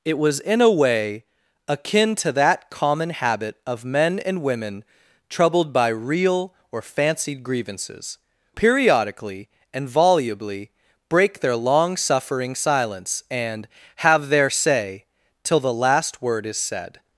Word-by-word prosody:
It 160 -1 -2
was 150 -1 +1
in 220 +4 +1
a 230 -2 +8
way 115 - +1 0.4
akin 210 +10 +1
to 170 -6 -1
that 140 +1 +2
common 150 +3 -1
habit 110 -8 -3
of 125 -2 -7
men 155 +9 0
and 190 -4 -4
women 110 -6 -5 0.4
troubled 170 -3 +2
by 120 -3 +3
real 180 +11 -1 0.2
or 115 - -7
fancied 145 -3 -2
grievances, 120 -7 -7 0.3
periodically 110 - +1 0.2
and 135 +1 -6
volubly 115 - +1 0.4
break 195 +4 +3
their 125 - 0
long 150 +10 +1
suffering 130 -4 -1
silence 120 -10 -1
and 115 -3 -5 0.3
"have 160 -3 +4
their 140 -2 +4
say" 100 -5 0 0.4
till 160 -2 +3
the 130 -3 -2
last 130 +6 +1
word 115 -3 -3
is 110 - -6
said. - - -5
135 Hz, 135 wpm, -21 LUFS, 115-165 Hz, 0.4 s, a